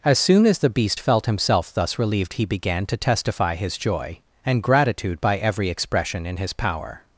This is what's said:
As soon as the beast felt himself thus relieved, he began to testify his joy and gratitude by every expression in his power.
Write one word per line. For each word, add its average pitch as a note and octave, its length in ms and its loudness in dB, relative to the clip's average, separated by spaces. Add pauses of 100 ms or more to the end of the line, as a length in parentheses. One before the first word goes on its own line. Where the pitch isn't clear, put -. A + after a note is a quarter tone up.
As C#3 140 4
soon G3+ 300 6
as G3 120 4
the C#3 100 2
beast G#2+ 300 0
felt A#2 280 2
himself G#2 460 0
thus - 260 -2
relieved, G#2 360 0
he A2+ 100 0
began F#2 420 -2
to A#2 100 -4
testify G2+ 600 -2
his F2+ 200 -6
joy F2 440 -4 (240)
and B2+ 180 0
gratitude B2 580 0
by G2+ 180 0
every G#2 300 0
expression E2+ 560 -4
in F2+ 120 -6
his F#2 160 -6
power. - 500 -6 (140)